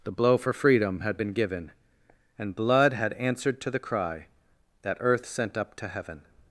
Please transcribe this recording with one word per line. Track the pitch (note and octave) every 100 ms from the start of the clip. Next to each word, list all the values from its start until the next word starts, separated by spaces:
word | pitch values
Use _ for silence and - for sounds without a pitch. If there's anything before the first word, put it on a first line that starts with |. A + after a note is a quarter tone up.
The | -
blow | F#2+ A#2+ B2
for | C3
freedom | - C#3+ B2 G2+ F#2
had | G#2+
been | G2+ G#2
given; | G2 G#2 F2+ E2 _ _ _ _ _ _ -
And | G#2
blood | F#2 A2+ C3 C#3
had | B2+ A2
answered | - B2+ B2 C#3+ B2
to | C#3
the | B2+
cry | - A2 F2 D#2+ - _ _ _ _ _
That | G2+ F#2
earth | B2 A#2+ -
sent | - G#2+ A2
up | G#2
to | - G2+
Heaven! | G2+ F2+ D#2 _ _ _